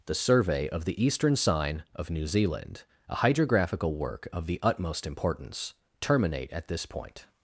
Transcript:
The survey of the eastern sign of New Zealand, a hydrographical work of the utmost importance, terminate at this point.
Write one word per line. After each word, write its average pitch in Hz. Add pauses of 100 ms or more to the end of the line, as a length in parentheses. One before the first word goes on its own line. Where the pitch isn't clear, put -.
The 78
survey 87
of 82
the 95
eastern 143
sign 78 (120)
of -
New 80
Zealand, 80 (240)
a -
hydrographical 117
work 67
of 82
the 87
utmost 90
importance, - (240)
terminate 85
at 82
this 82
point. - (180)